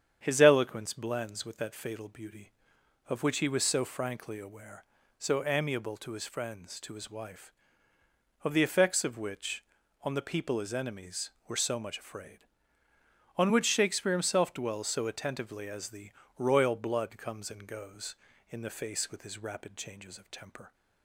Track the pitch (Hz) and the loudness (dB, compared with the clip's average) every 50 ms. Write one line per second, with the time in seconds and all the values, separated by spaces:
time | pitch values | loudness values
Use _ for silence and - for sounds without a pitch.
0 | _ _ _ _ - 147 131 131 147 151 143 131 123 - - 113 107 - - - | _ _ _ _ -2 -2 8 12 12 12 12 10 4 2 -4 -8 -8 -8 -8 -6
1 | 113 113 120 120 117 104 104 101 - 117 113 - 113 107 - - - 120 110 104 | -4 -4 -4 -4 -4 -6 -8 -10 -10 -10 -6 -6 -6 -6 -6 -8 -8 -8 -8 -8
2 | 107 107 104 113 110 104 101 104 101 - _ _ _ _ _ _ _ _ _ _ | -10 -14 -14 -14 -14 -14 -14 -16 -20 -20 _ _ _ _ _ _ _ _ _ _
3 | _ - 135 120 - 147 135 - 151 143 135 131 - - - 135 127 - - - | _ -4 -4 0 2 0 2 2 0 0 2 2 2 2 2 2 0 -2 -4 -4
4 | 127 127 123 117 - - 110 104 101 101 107 107 110 107 104 - - _ _ _ | -4 -4 -4 -6 -8 -10 -10 -10 -10 -12 -14 -16 -16 -16 -16 -18 -20 _ _ _
5 | _ _ _ _ - - 143 139 - 147 143 147 151 147 135 120 107 110 107 - | _ _ _ _ 0 2 2 2 4 2 2 2 2 0 -2 -2 -2 -4 -8 -8
6 | - 127 110 107 - - - 131 120 113 110 98 87 - - - - - 110 107 | -8 -10 -8 -8 -8 -8 -6 -6 -6 -6 -8 -12 -14 -14 -14 -14 -12 -12 -12 -12
7 | 104 - 107 110 110 101 95 - - - _ _ _ _ _ _ _ _ _ _ | -12 -10 -10 -10 -10 -10 -14 -18 -20 -20 _ _ _ _ _ _ _ _ _ _
8 | _ _ _ _ _ _ _ _ - 151 147 156 151 - - 185 185 180 - - | _ _ _ _ _ _ _ _ -6 2 4 4 4 4 6 6 6 6 4 0
9 | - 139 117 117 107 101 98 - - - - - _ _ _ _ _ _ _ _ | 0 -2 -4 -4 -6 -6 -6 -6 -8 -8 -8 -8 _ _ _ _ _ _ _ _
10 | - 143 139 139 135 - - 165 156 - 127 113 101 101 117 127 131 123 104 95 | -6 -2 -2 -2 -4 -2 -4 -4 0 0 -2 -2 0 -2 -4 -4 -4 -4 -8 -10
11 | 92 90 90 - - - _ _ _ - 117 - - - 123 117 110 101 - - | -14 -10 -8 -8 -8 -8 _ _ _ -6 -2 -2 0 0 -2 -4 -4 -8 -10 -10
12 | - - - 101 92 90 - _ _ _ _ _ _ _ _ _ _ _ _ _ | -14 -12 -12 -12 -14 -14 -20 _ _ _ _ _ _ _ _ _ _ _ _ _
13 | _ _ _ _ _ _ _ - 180 196 220 233 233 - - - 208 190 - - | _ _ _ _ _ _ _ 4 4 6 6 4 4 4 4 4 4 4 2 -2
14 | - 196 180 180 175 - - 185 175 - - - 123 117 107 104 104 - - - | 0 0 0 2 0 4 4 4 4 4 0 -4 -2 -2 -2 -2 -4 -2 -2 0
15 | 113 113 107 - - 143 135 131 123 107 107 104 104 101 101 104 92 - 110 101 | -2 -2 -4 -2 -4 -4 -4 -4 -8 -8 -8 -10 -8 -8 -8 -8 -10 -10 -12 -14
16 | 104 101 _ - - _ _ - 123 127 131 139 135 123 117 107 107 113 120 117 | -16 -18 _ -20 -20 _ _ 0 4 6 8 8 8 6 2 0 -2 0 0 0
17 | 113 101 - - - 120 110 107 104 - 107 104 104 98 110 107 101 98 101 104 | 0 -2 -8 -10 -8 -8 -8 -8 -10 -12 -12 -12 -12 -10 -10 -10 -10 -12 -12 -12
18 | - - - _ _ - _ _ _ _ - 117 113 107 - - 123 110 107 - | -12 -12 -12 _ _ -20 _ _ _ _ -10 -8 -6 -8 -6 -6 -8 -4 -4 -4
19 | - - - 101 - 104 101 104 104 107 101 104 - 104 101 - - 110 98 101 | -4 -4 -6 -14 -12 -14 -12 -8 -8 -8 -8 -8 -12 -12 -12 -10 -12 -12 -12 -14
20 | 98 95 90 98 101 _ - - 107 95 _ - 220 - _ _ _ _ _ _ | -16 -16 -16 -18 -16 _ -16 -16 -16 -16 _ -16 -16 -16 _ _ _ _ _ _